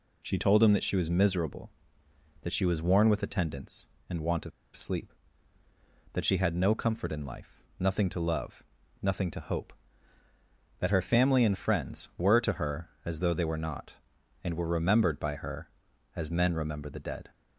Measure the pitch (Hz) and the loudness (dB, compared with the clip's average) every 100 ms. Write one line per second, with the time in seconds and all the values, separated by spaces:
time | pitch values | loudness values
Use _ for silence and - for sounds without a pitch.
0 | _ _ - 92 - 104 107 104 - 95 | _ _ -4 0 4 6 6 4 2 0
1 | 82 87 101 90 78 - - _ _ _ | 2 4 4 2 -4 -6 -14 _ _ _
2 | _ _ _ - 87 - 92 82 82 95 | _ _ _ -10 -6 0 0 2 2 4
3 | 110 104 - - 82 71 65 - - _ | 4 2 0 -2 -2 -4 -8 -10 -10 _
4 | _ 85 78 82 82 _ _ - - 92 | _ -4 -2 -2 -4 _ _ -6 -2 -4
5 | - _ _ _ _ _ _ _ _ _ | -6 _ _ _ _ _ _ _ _ _
6 | - - - 92 90 85 95 110 117 110 | -8 -4 0 2 2 2 2 2 -2 -2
7 | 78 76 69 53 - - _ - 95 98 | -4 -4 -6 -10 -14 -20 _ -2 -2 0
8 | 95 92 85 78 58 - _ _ _ _ | -2 0 0 -2 -4 -14 _ _ _ _
9 | 98 - 90 - - 85 - - _ _ | -4 -2 -4 -4 -4 -4 -4 -20 _ _
10 | _ _ _ _ _ _ _ _ 90 98 | _ _ _ _ _ _ _ _ 0 0
11 | - 117 135 131 113 98 - 95 64 113 | 2 2 4 4 2 0 0 -2 -2 -8
12 | - - 92 117 117 92 76 73 82 _ | -10 -2 4 4 2 -2 -2 -4 -8 _
13 | 90 80 87 82 80 80 80 73 - - | -8 -2 0 0 -2 -2 -4 -6 -12 -20
14 | _ _ _ _ 87 82 82 85 85 110 | _ _ _ _ -6 -4 -2 0 2 2
15 | 92 73 76 71 71 69 - _ _ _ | 2 0 -6 -4 -6 -8 -12 _ _ _
16 | _ - 78 82 90 82 78 76 73 71 | _ -8 -4 0 0 0 -2 -4 -8 -8
17 | 73 67 - _ _ | -8 -8 -12 _ _